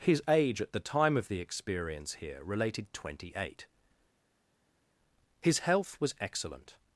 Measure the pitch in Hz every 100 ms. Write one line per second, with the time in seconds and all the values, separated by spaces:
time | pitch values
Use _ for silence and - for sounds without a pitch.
0 | - 156 - 160 139 110 - - - 147
1 | 156 139 - 95 87 - - 90 82 76
2 | 73 - 80 67 78 104 113 107 104 -
3 | 73 73 87 95 92 - - _ _ _
4 | _ _ _ _ _ _ _ _ _ _
5 | _ _ _ _ 170 156 170 190 185 -
6 | 143 - 98 - 85 65 64 - _